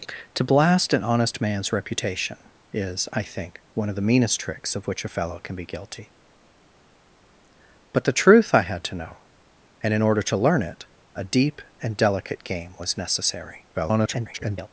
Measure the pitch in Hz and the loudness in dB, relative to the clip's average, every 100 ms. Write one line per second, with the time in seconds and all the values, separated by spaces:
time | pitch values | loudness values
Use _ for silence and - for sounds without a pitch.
0 | - - - - 127 135 160 180 - 131 | -14 -16 -12 -4 4 6 6 4 2 0
1 | 104 120 117 - 107 101 92 104 - - | 2 2 0 0 -2 -2 -2 -4 -2 -4
2 | 110 92 - - - _ _ 107 98 92 | -4 -4 -6 -8 -18 _ _ -6 -4 -4
3 | - - 101 - 90 - _ - 104 101 | -4 -4 -4 -8 -10 -12 _ -4 -4 -2
4 | 104 127 117 - - - - 104 101 95 | 4 4 4 0 -6 -8 -8 -6 -6 -6
5 | 104 - 85 85 - 92 85 85 98 - | -6 -4 -6 -8 -10 -10 -8 -10 -12 -16
6 | 107 _ _ _ _ _ _ _ _ _ | -18 _ _ _ _ _ _ _ _ _
7 | _ _ _ _ _ _ _ _ _ 127 | _ _ _ _ _ _ _ _ _ 0
8 | - 131 - 226 - 117 85 90 - 90 | 2 4 8 8 8 2 2 -6 -6 -8
9 | 82 - _ _ _ _ _ _ 107 107 | -10 -14 _ _ _ _ _ _ -2 2
10 | 110 107 - 101 123 170 85 - - _ | 4 2 0 2 2 2 -2 -8 -20 _
11 | _ - 98 120 143 - - _ 113 107 | _ -10 0 2 2 -2 -20 _ -6 2
12 | 110 98 - - - 90 87 90 87 - | 2 2 -4 -12 -6 -8 -8 -10 -8 -6
13 | 87 - - 90 80 - _ - 82 110 | -4 -4 -4 -6 -12 -18 _ -6 0 2
14 | 110 - 113 - 110 98 92 | 2 -2 -6 -6 -6 -6 -8